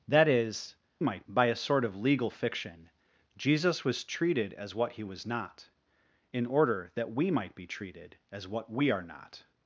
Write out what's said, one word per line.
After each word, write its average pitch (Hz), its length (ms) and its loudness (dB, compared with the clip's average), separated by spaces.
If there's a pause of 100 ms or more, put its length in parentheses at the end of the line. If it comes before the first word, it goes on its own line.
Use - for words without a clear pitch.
That 151 200 8
is, 117 480 0 (240)
might, 107 280 -2
by 123 180 4
a 117 100 4
sort 139 280 0
of 98 160 -4
legal 120 300 2
fiction, 85 600 -6 (480)
Jesus 156 460 2
was 127 200 -2
treated 139 500 -2
as 101 220 -12
what 117 180 0
he 107 100 -10
was 95 220 -10
not, 113 400 -6 (680)
in 120 140 -2
order 120 500 0
that 117 180 -4
we 156 160 2
might 107 260 -2
be 90 100 -12
treated 87 500 -12 (160)
as 98 160 -10
what 110 240 -8
we 131 200 2
are 92 120 0
not. 78 400 -16 (220)